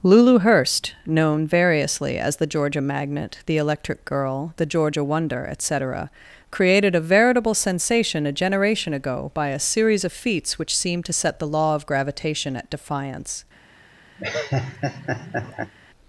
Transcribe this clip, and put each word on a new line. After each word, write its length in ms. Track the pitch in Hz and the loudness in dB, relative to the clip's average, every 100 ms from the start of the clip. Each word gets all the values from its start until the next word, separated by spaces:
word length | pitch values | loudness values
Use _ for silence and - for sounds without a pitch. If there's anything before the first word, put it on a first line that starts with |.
Lulu 360 | 185 214 240 247 | 10 8 10 6
Hurst 540 | 202 196 127 - - - | 6 4 4 -2 -6 -12
known 400 | - 160 156 151 | 0 2 4 2
variously 720 | 156 175 175 151 143 - 139 123 | 2 2 4 2 0 -2 -4 -2
as 200 | - - | -4 -2
The 100 | 156 | -2
Georgia 340 | 151 143 147 | 0 0 0
Magnet, 560 | 139 143 143 143 - - | -2 -4 -4 -6 -8 -10
The 120 | - 156 | -2 0
Electric 460 | 151 151 - - | 0 -2 -4 -8
Girl, 480 | - 139 135 135 160 - | -4 -2 -2 -4 -6 -4
The 80 | |
Georgia 380 | 156 165 151 147 | -2 0 0 0
Wonder, 440 | 143 156 160 123 - | -2 -2 -2 -4 -8
et 120 | 139 | -6
cetera 480 | - 143 131 139 - - - - _ | -4 -2 -2 -6 -8 -12 -20 -20 _
created 440 | - 185 196 202 | 0 4 4 4
a 60 | 175 | 0
veritable 540 | 160 196 240 247 220 | 4 4 6 4 0
sensation 720 | 214 202 180 - 233 220 160 | -2 -2 -2 0 0 0 -2
a 60 | 147 | -2
generation 600 | 143 185 196 202 220 - | 0 0 2 2 0 -2
ago 400 | 143 135 123 135 | -4 -4 -6 -6
by 160 | - 147 | -4 -4
a 100 | 139 | -2
series 440 | - 220 220 208 | -2 2 2 2
of 80 | 185 | 0
feats 480 | - 247 180 - - | -4 -2 -2 -4 -6
which 160 | 156 | -4
seemed 300 | - 185 175 | -2 -2 -4
to 80 | 170 | -4
set 260 | 165 170 - | -2 -2 -2
the 80 | 151 | -4
law 300 | 156 156 151 | 0 0 0
of 100 | - | -2
gravitation 680 | 139 139 139 160 151 147 127 | -2 -2 -4 -4 -4 -4 -6
at 120 | - | -8
defiance. 760 | 147 - 143 139 127 - - - - _ _ - - - - - 156 147 135 - - 139 - - 127 - 120 117 - 113 _ - _ | -12 -6 -6 -6 -10 -12 -12 -14 -20 _ _ -20 -20 -20 -12 -6 -6 -2 -4 -4 -6 -8 -6 -8 -8 -6 -8 -8 -10 -12 _ -20 _